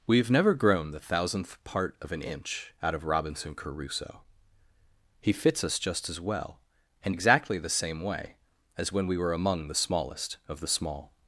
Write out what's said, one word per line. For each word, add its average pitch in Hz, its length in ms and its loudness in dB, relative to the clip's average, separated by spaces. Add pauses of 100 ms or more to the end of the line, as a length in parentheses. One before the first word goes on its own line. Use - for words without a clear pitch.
We 117 100 8
have 117 140 4
never 185 220 6
grown 95 380 4
the 76 80 -8
thousandth 90 640 -2
part - 380 -4
of 78 100 -10
an 80 100 -6
inch - 520 -8 (100)
out 80 120 0
of 78 100 -8
Robinson 78 500 -2
Crusoe. - 680 -8 (1000)
He 104 100 4
fits - 320 2
us - 160 -2
just - 300 -4
as 82 100 -8
well, 90 400 -4 (440)
and 95 120 0
exactly 101 480 4
the 80 120 -6
same 80 320 -2
way, 92 340 -6 (400)
as - 160 -4
when 98 140 2
we 92 120 2
were 87 140 2
among 85 360 0
the 76 60 -8
smallest - 640 -2 (100)
of 73 120 -8
the 90 80 -6
small. 76 460 -4 (140)